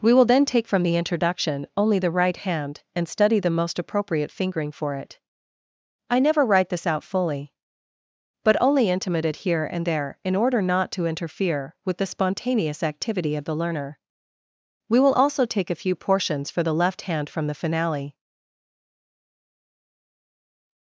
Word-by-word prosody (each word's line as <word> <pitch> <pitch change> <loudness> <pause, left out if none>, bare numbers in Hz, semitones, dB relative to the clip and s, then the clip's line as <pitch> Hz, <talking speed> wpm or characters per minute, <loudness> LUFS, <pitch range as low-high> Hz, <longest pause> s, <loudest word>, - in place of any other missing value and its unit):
We 230 +2 +6
will 255 -1 +8
then 255 +4 +6
take 240 -4 +1
from 195 -2 +2
the 170 -1 +1
introduction 170 -4 -1
only 205 -1 +3
the 180 -2 0
right 180 0 +2
hand, 155 -6 -5
and 175 -1 -1
study 210 +5 +3
the 175 -3 0
most 170 0 -1
appropriate 175 -4 -2
fingering 165 -6 -3
for 145 -1 -4
it. 135 - -11 0.9
I 245 - +3
never 295 +3 +4
write 190 -7 +4
this 180 -1 -4
out 155 -2 0
fully; 150 -7 -3 0.9
but 215 -1 +5
only 260 -5 +4
intimate 180 -3 -1
it 155 -2 0
here 170 -4 -1
and 170 +2 -4
there, 150 -5 -2
in 185 0 0
order 240 +4 +2
not 185 -1 0
to 175 -3 -2
interfere 160 -2 -3
with 185 -2 -2
the 195 - 0
spontaneous 190 -3 -1
activity 160 0 -2
of 145 -1 -6
the 160 -2 -3
learner. 155 -3 -4 0.9
We 235 +3 +5
will 275 0 +6
also 275 0 +3
take 205 -6 -2
a 175 -2 -4
few 185 - 0
portions 180 -7 0
for 170 - -1
the 165 -1 0
left 175 +3 0
hand 155 -5 -3
from 160 -2 -4
the 150 - -2
finale. 160 -2 -3
175 Hz, 165 wpm, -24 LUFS, 155-200 Hz, 0.9 s, will